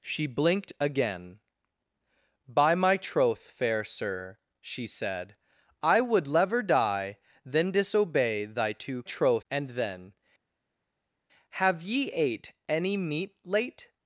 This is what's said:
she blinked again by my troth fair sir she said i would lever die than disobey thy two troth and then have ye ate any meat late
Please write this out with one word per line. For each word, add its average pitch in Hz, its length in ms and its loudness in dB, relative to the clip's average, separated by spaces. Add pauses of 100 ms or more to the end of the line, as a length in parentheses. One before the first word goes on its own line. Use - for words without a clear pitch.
she - 260 -4
blinked 160 520 0
again 107 600 -2 (1080)
by 143 280 4
my 185 220 4
troth 127 420 2
fair 110 440 -2
sir 95 560 -6 (200)
she - 280 -6
said 98 480 -4 (480)
i 180 180 6
would 220 260 2
lever 185 360 2
die 104 560 0 (260)
than 160 260 0
disobey 151 720 2
thy 110 280 -2
two 123 300 -8
troth 123 480 0
and 143 200 -4
then 98 440 -6 (1400)
have 180 300 0
ye 240 300 -2
ate 131 400 -2 (160)
any 180 280 0
meat 165 480 -4
late 214 480 -4 (140)